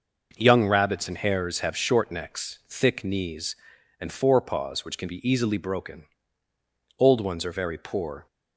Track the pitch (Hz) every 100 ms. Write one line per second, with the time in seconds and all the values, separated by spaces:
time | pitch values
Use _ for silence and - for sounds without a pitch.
0 | _ _ _ - 117 123 104 101 101 95
1 | - 87 107 98 87 - 85 80 - 120
2 | - 87 73 - - - _ - 131 -
3 | 98 98 90 78 85 - - _ _ _
4 | 87 - 135 127 - 80 69 67 - -
5 | 90 90 123 131 117 104 90 95 - 76
6 | - _ _ _ _ _ _ _ _ _
7 | 131 123 98 85 87 90 87 82 - 104
8 | 80 71 - _ _